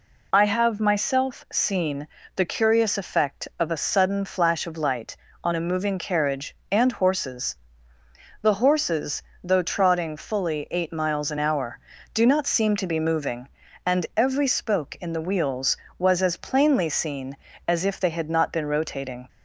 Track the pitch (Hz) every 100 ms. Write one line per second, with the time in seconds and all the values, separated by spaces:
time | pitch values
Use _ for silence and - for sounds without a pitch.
0 | _ _ _ 196 208 220 233 208 208 208
1 | - 262 262 - - - - 196 160 139
2 | 151 - - - 180 - 220 226 220 -
3 | - 170 143 _ - - 165 165 - 202
4 | 190 202 196 - 170 170 175 160 151 123
5 | 113 - _ _ 175 170 170 185 202 185
6 | - 175 143 139 - - _ 208 254 -
7 | 185 190 135 123 - - - _ - -
8 | _ - - - 214 190 254 302 - 160
9 | 147 - - - 175 185 170 - 185 180
10 | 165 151 - 214 175 151 - 180 170 160
11 | 156 151 151 147 151 151 120 - - -
12 | - - 233 302 285 - 220 202 180 160
13 | 160 160 143 120 127 _ - - - 180
14 | - - 262 262 277 - - 196 143 -
15 | 170 165 165 196 143 131 139 - - -
16 | 185 180 185 - - 262 302 254 165 -
17 | 156 139 131 139 - - - 175 190 -
18 | 175 165 156 165 147 165 151 147 160 139
19 | 135 123 127 _